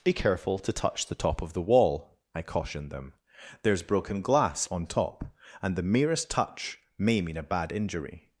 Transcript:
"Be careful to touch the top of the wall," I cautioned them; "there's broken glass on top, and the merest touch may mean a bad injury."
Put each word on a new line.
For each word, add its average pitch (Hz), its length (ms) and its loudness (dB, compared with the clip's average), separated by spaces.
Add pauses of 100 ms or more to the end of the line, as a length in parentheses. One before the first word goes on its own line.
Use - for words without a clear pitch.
"Be 180 100 4
careful 95 460 2
to 110 140 -2
touch - 340 -2
the - 80 -6
top - 260 0
of 80 120 -8
the 92 80 -2
wall," 90 560 4 (160)
I 82 80 -6
cautioned 73 500 -6
them; 67 220 -12 (500)
"there's 101 200 4
broken 98 380 0
glass 123 500 2
on 87 160 -2
top, - 380 -2 (360)
and 95 140 -2
the 90 80 -2
merest 139 460 2
touch - 500 -4 (180)
may 107 240 2
mean 82 160 -4
a 78 60 -6
bad 82 280 -2
injury." 87 580 -6 (120)